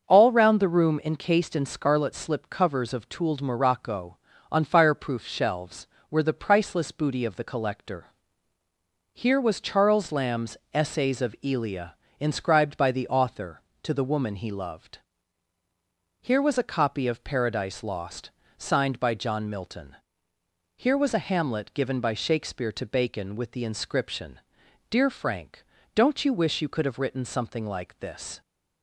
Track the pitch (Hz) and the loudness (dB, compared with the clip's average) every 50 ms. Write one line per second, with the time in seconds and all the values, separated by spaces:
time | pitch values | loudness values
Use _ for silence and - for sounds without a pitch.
0 | _ - 180 196 220 254 226 233 220 220 220 208 196 175 165 175 165 160 156 147 | _ 8 8 10 10 10 8 6 6 6 6 4 2 4 4 4 4 4 2 0
1 | - 151 160 - - - 170 170 170 - - 151 139 - - - - 143 151 151 | -2 -4 -4 -4 0 0 2 2 0 0 -2 -4 -4 -4 -6 -2 0 2 2 2
2 | 147 135 - - - - 156 139 _ _ - - 190 160 139 131 123 113 - 120 | 2 -2 -6 -8 -4 -4 -4 -4 _ _ -2 0 0 2 2 -2 -2 -2 -4 -8
3 | - _ - - 175 160 151 131 139 135 120 117 135 127 127 - - - 107 95 | -8 _ -6 -2 -2 -2 -2 -2 -2 -4 0 2 2 2 2 0 -4 -6 -6 -6
4 | 90 87 90 _ _ _ _ - _ _ - 156 156 - - 170 160 156 147 _ | -6 -10 -16 _ _ _ _ -20 _ _ 0 0 0 4 6 6 6 6 4 _
5 | - - 135 113 - - - - 135 110 92 90 92 90 - - - _ _ _ | -4 -6 -6 -6 -6 -10 -4 -2 -2 -2 -2 -4 -8 -12 -14 -20 -20 _ _ _
6 | _ _ 156 156 147 156 147 _ - - 202 214 208 - - 180 156 - - - | _ _ -2 0 0 0 -2 _ 4 4 4 4 4 0 -4 -4 -4 -4 -4 -4
7 | 156 143 127 127 120 110 - - 117 - - 120 110 107 101 - _ - 98 85 | -2 -2 -2 -2 -4 -4 -4 -6 -10 -6 -6 -4 -4 -4 -6 -8 _ -12 -12 -12
8 | - - _ _ _ _ _ _ _ _ _ _ _ _ _ _ _ _ _ _ | -12 -18 _ _ _ _ _ _ _ _ _ _ _ _ _ _ _ _ _ _
9 | _ _ _ - - 247 269 277 247 226 208 - - - - 202 202 208 214 214 | _ _ _ -2 0 2 2 4 2 0 0 0 -6 -2 2 4 4 6 4 2
10 | 190 - 151 143 131 123 120 117 117 107 - - _ _ - 147 156 - - 160 | 0 -2 -4 -2 0 0 -2 -2 -4 -6 -10 -16 _ _ -2 0 0 0 0 0
11 | 139 135 131 - 127 113 - _ - 139 135 123 113 107 95 90 85 85 _ _ | 0 0 0 -2 -4 -4 -4 _ -4 -2 -2 -2 -2 -4 -6 -6 -8 -12 _ _
12 | _ _ _ _ 143 151 147 - - - 160 151 151 147 - - 143 131 123 131 | _ _ _ _ -2 -2 -2 -2 2 4 4 4 4 2 0 0 0 0 2 0
13 | 120 - 123 131 131 120 _ - 98 87 80 - _ _ _ _ - - 147 139 | -4 0 2 2 2 0 _ -8 -10 -10 -10 -16 _ _ _ _ -6 -4 -2 -2
14 | 131 131 151 147 131 110 101 90 117 110 101 98 92 87 80 82 _ _ - - | 0 0 0 0 0 -2 -4 -6 -6 -6 -6 -6 -6 -8 -10 -12 _ _ -20 -20
15 | _ _ _ _ _ _ _ _ _ _ _ _ _ _ _ _ _ _ _ _ | _ _ _ _ _ _ _ _ _ _ _ _ _ _ _ _ _ _ _ _
16 | _ _ _ _ _ - 247 277 277 302 - 254 - - - 170 151 139 - 147 | _ _ _ _ _ 0 0 2 2 2 0 0 -4 -4 0 0 0 2 2 -2
17 | 131 123 117 - _ - 143 131 123 120 101 107 98 98 - - - 107 98 87 | -2 -2 -2 -4 _ -4 -2 0 0 0 -2 -2 -4 -6 -8 -8 -8 -6 -6 -6
18 | 85 92 - - - - _ _ _ _ _ _ - - 170 143 139 135 127 - | -8 -10 -14 -16 -18 -18 _ _ _ _ _ _ -4 0 0 2 2 0 -2 0
19 | 127 120 117 110 - 117 107 107 107 104 107 98 90 _ - - 73 69 - - | 0 -2 -2 -2 -4 -4 -4 -2 -4 -6 -6 -8 -10 _ -14 -16 -16 -16 -20 -20
20 | _ _ _ _ _ _ _ _ _ _ _ _ _ _ _ _ - 247 269 277 | _ _ _ _ _ _ _ _ _ _ _ _ _ _ _ _ 0 0 2 2
21 | 285 262 - 190 - - 190 175 160 135 113 107 104 - _ - 135 120 131 127 | 2 0 0 -2 -2 0 0 0 0 0 -2 -4 -6 -6 _ -4 -2 -2 -2 -2
22 | 120 113 110 - - - 160 151 - - - - 123 110 - - 131 110 - 127 | 0 -2 -2 -2 0 0 0 0 -2 -8 -8 -4 -6 -6 -4 -6 -8 -2 0 0
23 | 123 120 - 107 95 95 101 110 120 - - 123 120 110 110 - - _ - 135 | 0 0 -2 -8 -8 -6 -6 -6 -8 -6 -6 -6 -6 -4 -4 -6 -8 _ -2 -4
24 | 120 - - - 87 76 67 - _ _ _ _ _ _ _ _ _ _ - 240 | -2 -4 -10 -10 -10 -12 -16 -20 _ _ _ _ _ _ _ _ _ _ 0 2
25 | 269 269 - - - 131 104 90 76 _ - - _ _ _ _ _ _ _ 214 | 2 0 -2 -4 -4 -4 -4 -4 -10 _ -20 -20 _ _ _ _ _ _ _ 4
26 | 226 302 285 - - 285 247 175 165 156 - - 160 143 - 165 143 139 127 - | 4 4 2 0 -2 0 2 2 0 0 0 -2 -4 -4 -2 -2 -2 -2 -2 -2
27 | 135 120 _ 131 127 - - 135 120 - - 117 110 104 98 90 90 - - _ | -4 -4 _ -6 -8 -4 -4 -4 -4 -4 -6 -6 -6 -4 -6 -6 -8 -10 -12 _
28 | - 90 80 - - - - - _ _ _ _ _ _ _ _ | -12 -12 -12 -12 -14 -16 -16 -18 _ _ _ _ _ _ _ _